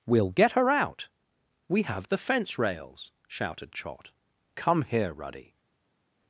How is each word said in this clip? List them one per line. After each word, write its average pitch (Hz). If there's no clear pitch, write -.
"We'll 110
get 202
her 254
out! -
We 202
have 95
the 196
fence 254
rails!" 80
shouted -
Chot. -
"Come 165
here, 107
Ruddy!" 71